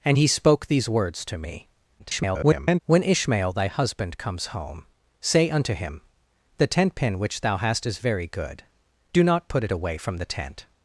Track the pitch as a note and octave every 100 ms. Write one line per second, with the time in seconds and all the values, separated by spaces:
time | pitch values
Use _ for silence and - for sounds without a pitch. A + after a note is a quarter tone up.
0 | D3 C#3 D3 - D#3 D3 - C#3+ A#2 A2
1 | F#2 - - E2+ E2 - _ _ _ _
2 | - - G2 F#2 D3 D3+ - F3 - E3+
3 | F#3+ F3+ - G#2+ F#2 F#2 G2 - C3 -
4 | F#2+ - - F2+ - G#2 E2 E2 - _
5 | _ _ - E3 E3 D3+ - G2+ D2+ D2+
6 | _ _ _ _ _ - C#3+ - F#3 -
7 | B2 F#2+ G#2 - A2+ G2 A2+ A#2 B2 G2
8 | B2+ G2+ E2 - D2 - _ _ _ _
9 | _ F3 F3 E3+ _ C#3 A2 F2+ F2 D#2+
10 | - F2+ E2+ - C#2 - - _